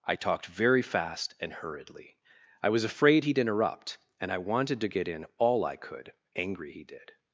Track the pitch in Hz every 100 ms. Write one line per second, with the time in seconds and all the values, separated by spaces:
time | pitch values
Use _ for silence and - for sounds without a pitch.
0 | - - 101 85 - 87 117 127 - 98
1 | 82 82 - - 80 - 82 76 - -
2 | - _ _ _ _ _ 104 113 110 -
3 | 147 156 147 131 113 104 104 - - -
4 | _ _ 92 92 92 117 135 123 107 95
5 | 87 80 76 _ 120 123 76 71 - 78
6 | - _ _ - 90 87 73 - 73 69
7 | - _ _